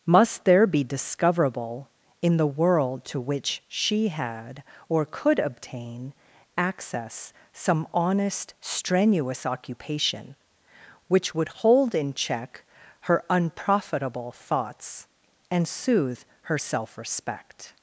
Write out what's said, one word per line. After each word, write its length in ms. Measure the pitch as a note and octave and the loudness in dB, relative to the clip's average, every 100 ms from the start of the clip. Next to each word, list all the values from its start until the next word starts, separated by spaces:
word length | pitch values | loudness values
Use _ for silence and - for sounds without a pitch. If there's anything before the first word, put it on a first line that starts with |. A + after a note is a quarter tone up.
Must 400 | - F3+ A3+ - | 6 6 6 2
there 200 | - F#3 | 6 6
be 180 | A3 D3 | 6 2
discoverable, 1040 | C3 C3+ - - F3 E3+ C#3+ A#2+ A#2 B2 C#3 _ _ _ | 0 -4 -6 2 2 4 0 0 -8 -10 -12 _ _ _
in 160 | F3 E3+ | 2 4
the 100 | D3+ | 2
world 580 | C#3 F3 F3 C3 C3 | 2 2 4 2 -4
to 140 | - C#3 | -6 -6
which 440 | B2 C#3+ - - _ | -4 -4 -4 -8 _
she 400 | - - G#3+ A3 | -6 -2 0 -2
had, 560 | D#3 A#2+ A2+ A2+ C#3 - - - | -2 -6 -6 -12 -16 -18 -20 -2
or 160 | D#3+ | 0
could 340 | D3 - D4 D4+ | 0 0 2 2
obtain, 760 | D3 A#2+ - B2 A#2+ A#2+ C3 - _ _ _ - | 0 -6 -12 -12 -10 -12 -12 -14 _ _ _ -4
access, 760 | F3+ - - B2 A2+ - - _ _ | -4 -6 -10 -10 -10 -14 -18 _ _
some 340 | - - D#3+ D#3+ | -6 0 0 0
honest, 600 | F3 F3 G3 G3 - - _ | -2 0 0 -2 -4 -12 _
strenuous 840 | - - - F3+ G#3+ F#3 B2+ B2+ | -10 -8 0 2 4 2 0 -4
occupation, 920 | C3 B2+ - A#2+ - D3+ - A2 A#2+ - _ _ _ - - - _ | -6 -6 -8 -12 -8 -4 -4 -4 -14 -20 _ _ _ -20 -20 -20 _
which 280 | F#3 - | 0 2
would 140 | D#3+ D#3+ | -2 -4
hold 440 | - A3 B3+ C4 | 2 4 6 4
in 200 | E3+ C#3+ | 0 -2
check 500 | C3+ - A#2+ B2 - _ - - _ | -4 -4 -4 -6 -16 _ -20 -20 _
her 220 | - E3+ - | 0 0 2
unprofitable 1040 | F3+ E3+ - - G3+ - C#3+ C3 B2 A#2+ | 0 0 -2 0 0 0 -4 -4 -6 -12
thoughts 760 | - - C#3+ A2 - - - - _ _ _ _ | -14 -2 -2 -2 -10 -18 -18 -20 _ _ _ _
and 180 | F3+ E3 | 0 0
soothe 520 | - - A3+ C3+ B2 - _ | -2 2 2 2 -4 -14 _
her 140 | - | -4
self 420 | D3+ - B2+ A2 - | -4 -2 -6 -6 -12
respect? 760 | A#2 - - G#2 - - - _ | -10 -8 -8 -10 -14 -20 -20 _